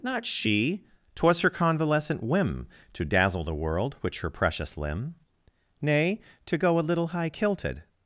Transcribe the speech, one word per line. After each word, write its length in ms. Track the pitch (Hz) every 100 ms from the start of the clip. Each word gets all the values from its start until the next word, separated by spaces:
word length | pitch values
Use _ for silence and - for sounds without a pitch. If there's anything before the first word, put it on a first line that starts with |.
Not 220 | 247 254
she! 600 | 233 - 110 104 127 202 - _ _
'twas 260 | - 165 170
her 80 | 185
convalescent 720 | - 170 156 156 151 - 156
whim 440 | 113 185 143 64 60 - -
To 120 | -
dazzle 380 | 80 95 95 90
the 100 | 80
world 440 | 76 80 82 127 -
which 200 | - -
her 80 | 82
precious 480 | - 87 - - -
limb, 380 | 73 78 143 170 _ _ _ _ _ _
Nay, 380 | 147 147 165 220 - -
to 120 | - 160
go 220 | 175 170
a 20 |
little 260 | 160 170 170
high 220 | 175 165
kilted. 540 | - 208 196 78 67 - _